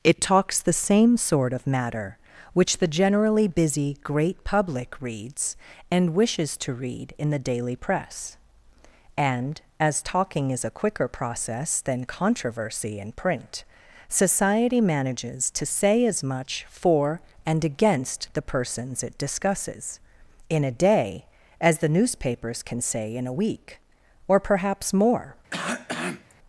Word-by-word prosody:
It 165 0 +6
talks 190 0 +4
the 175 - +1
same 215 +7 +6
sort 140 - +2
of 130 +2 -6
matter 115 -6 -3 0.4
which 180 +1 +4
the 185 - +2
generally 205 +6 +4
busy 150 -6 0
great 155 +6 -1
public 165 -12 -1
reads 120 +2 -5 0.3
and 175 -1 +3
wishes 195 -9 +2
to 140 - -5
read 125 0 -9
in 150 -1 -1
the 145 - -1
daily 125 -1 -3
press - - -5 0.8
and 135 +1 -1 0.2
as 155 -2 +2
talking 170 -7 -1
is 125 -2 -2
a 110 - -3
quicker 210 - -2
process 120 +5 -3
than 125 -2 -3
controversy 115 - -3
in 105 +3 -11
print, 185 -1 -4 0.4
society 215 +6 +4
manages 130 - 0
to 150 - -3
say 210 - +4
as 205 -8 +1
much 130 -1 -5
for 155 -2 +2 0.2
and 160 0 0
against 145 -3 +1
the 155 - -2
persons 125 -2 -4
it - - -10
discusses, 185 +7 -3 0.5
in 155 -3 +2
a 135 - 0
day, 185 - +2 0.3
as 165 -1 +5
the 160 - +2
newspapers 135 - 0
can 120 - -7
say 115 -2 -2
in 125 0 -5
a 125 - -6
week, 220 - -4 0.5
or 195 +1 +7
perhaps 200 0 0
more. 210 +5 +2
150 Hz, 135 wpm, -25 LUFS, 125-195 Hz, 0.8 s, or